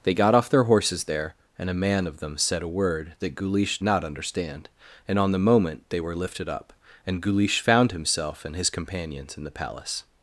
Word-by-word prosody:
They 95 - +2
got 105 +3 +5
off 120 0 +6
their 140 -3 +6
horses 105 -7 +3
there, - - -5 0.2
and 90 - -4
a 90 - -3
man 95 0 +1
of 80 -1 -11
them 75 -1 -9
said 85 +3 +1
a - - -6
word 85 -2 -2
that - - -5
Guleesh 100 0 -1
not 100 -4 +2
understand, 75 0 -7 0.4
and 100 +1 +1
on 100 0 +3
the 95 - +1
moment 100 -6 +4
they 85 - -3
were 85 +1 -6
lifted 90 +2 -6
up, - - -8 0.3
and 95 -2 -4
Guleesh 100 0 +2
found 120 +1 +6
himself 80 -2 -2
and 75 - -9
his 90 -1 +2
companions 80 -6 -9
in 75 - -11
the 75 - -10
palace. - - -7
90 Hz, 210 wpm, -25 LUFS, 80-100 Hz, 0.4 s, off